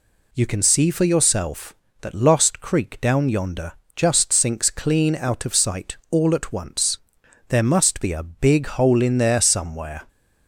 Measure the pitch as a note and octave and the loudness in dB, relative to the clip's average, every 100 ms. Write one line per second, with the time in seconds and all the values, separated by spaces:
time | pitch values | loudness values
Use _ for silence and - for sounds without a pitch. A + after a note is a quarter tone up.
0 | _ _ _ - - G#2 - - E3 - | _ _ _ -4 -2 0 0 2 2 2
1 | F3+ E3+ - G#2+ E2+ D2 - _ _ _ | 2 2 2 0 -4 -8 -16 _ _ _
2 | - - C3 D#3+ - - - E3+ G#2 - | -12 0 4 4 2 -2 -2 -2 -2 -4
3 | A#2+ C3+ C#3+ G#2+ F#2 E2+ E2 - _ - | 0 0 0 -2 -4 -8 -10 -14 _ 0
4 | E3+ - - - B2 A2+ - - D3 D#3 | 0 2 0 2 0 0 -4 -2 0 2
5 | D#3 D#3 B2 A2+ - - - F#2 - - | 2 0 -4 -4 -2 -2 -2 -4 -10 -18
6 | _ D#3+ D#3+ D#3+ - G2+ D#2 - - - | _ 0 2 0 -4 -10 -8 -6 -4 -4
7 | _ _ _ _ _ A#2+ A2+ F#3 - - | _ _ _ _ _ 0 2 2 2 0
8 | G2 D#2+ E2 - C3+ D3+ C#3 - C3 A#2+ | -6 -6 -8 0 2 2 0 0 4 4
9 | B2 B2 A#2 A#2+ - G2 E2 D#2+ D#2 D2+ | 2 2 2 2 0 0 -4 -10 -10 -12
10 | - _ _ _ | -16 _ _ _